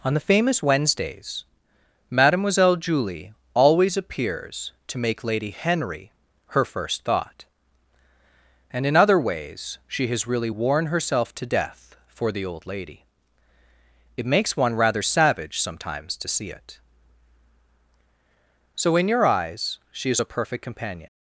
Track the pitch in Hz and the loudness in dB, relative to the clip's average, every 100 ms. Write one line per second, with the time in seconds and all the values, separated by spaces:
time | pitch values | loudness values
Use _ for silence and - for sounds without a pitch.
0 | 131 147 - 202 247 254 143 139 151 - | 0 0 4 4 4 0 2 2 2 -2
1 | 82 - - - _ _ _ _ _ _ | -6 -8 -12 -14 _ _ _ _ _ _
2 | _ 123 139 180 202 190 185 180 170 156 | _ 4 4 4 0 4 4 4 0 -2
3 | 104 82 95 - _ 120 139 165 190 185 | -2 -6 -14 -20 _ 4 6 6 2 0
4 | - - 113 82 - - - _ - 127 | -6 -4 -4 -4 -10 -12 -14 _ -10 -4
5 | 117 113 117 110 104 - 160 175 110 85 | -2 -2 -4 -4 -4 -4 -2 0 -2 -8
6 | 98 _ _ _ _ 143 123 - 85 - | -12 _ _ _ _ 0 0 -4 -6 -6
7 | - 98 80 - - _ _ _ _ _ | 0 0 -2 -18 -20 _ _ _ _ _
8 | _ _ _ _ _ _ _ 127 139 160 | _ _ _ _ _ _ _ -4 2 4
9 | 202 190 113 82 73 - - - _ - | 6 4 2 -2 -8 -12 -14 -14 _ -2
10 | 123 120 113 123 117 107 123 147 160 165 | 0 -2 -2 -2 -2 -2 0 2 0 -2
11 | - 135 117 - 120 110 78 - _ - | 0 -2 -2 -6 -2 0 -2 -10 _ -20
12 | _ - 113 101 95 80 - 98 90 - | _ -4 -2 -2 -6 -6 -8 -8 -10 -16
13 | _ _ _ _ _ _ _ _ _ _ | _ _ _ _ _ _ _ _ _ _
14 | _ - 117 156 214 - 123 113 113 107 | _ -8 0 0 0 0 0 4 2 2
15 | - 170 156 117 78 - - 82 90 73 | -2 2 2 2 -6 -6 -6 -8 -10 -10
16 | 78 - 95 - 104 - - - _ _ | -10 -10 -6 -6 -6 -12 -18 -20 _ _
17 | _ _ _ _ _ _ _ _ _ _ | _ _ _ _ _ _ _ _ _ _
18 | _ _ _ _ _ _ _ - 175 165 | _ _ _ _ _ _ _ -2 2 2
19 | 190 240 175 101 82 101 - - _ - | 2 2 4 2 -2 -6 -8 -8 _ -6
20 | 135 120 113 - 110 120 - 110 110 90 | -2 0 -2 -4 -6 -8 -10 -10 -10 -10
21 | 78 _ | -14 _